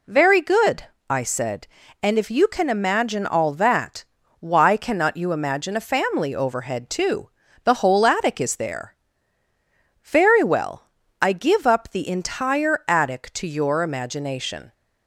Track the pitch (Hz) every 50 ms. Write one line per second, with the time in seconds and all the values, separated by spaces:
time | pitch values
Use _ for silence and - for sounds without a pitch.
0 | _ - 196 269 330 381 392 370 294 - 359 453 440 - - - - - _ _
1 | _ _ 135 131 120 - - - 120 113 104 - - _ _ _ - - - _
2 | - 202 220 220 202 - 220 269 381 440 - - 349 285 226 208 196 185 196 220
3 | 240 220 208 208 202 - - 165 160 151 143 151 202 240 233 160 117 - _ -
4 | - _ _ _ _ _ _ _ - 165 175 160 151 180 208 208 - - 226 180
5 | 156 156 - 170 175 180 170 151 151 139 135 143 - 190 202 220 - - 269 269
6 | 359 494 440 269 165 139 131 - 135 131 123 123 120 139 131 120 123 _ - -
7 | 370 381 247 - - _ _ _ _ _ _ _ _ - 247 - - 185 190 202
8 | 220 233 311 427 - 262 - - 135 113 - _ 117 92 82 55 50 - _ _
9 | _ _ _ _ _ _ _ _ _ _ _ _ _ _ _ _ _ _ _ _
10 | _ - - 302 359 415 466 453 320 185 151 113 65 50 50 - _ _ _ _
11 | _ _ _ _ - 190 196 170 - 294 392 427 311 254 226 226 - - - 294
12 | - - 180 185 175 - - - 254 262 277 294 302 311 311 - _ - 175 165
13 | 151 170 127 123 - - _ - - 170 147 147 147 143 143 160 175 165 143 127
14 | 123 123 147 147 143 139 135 127 - - - 76 67 - _ _ _ _ _ _
15 | _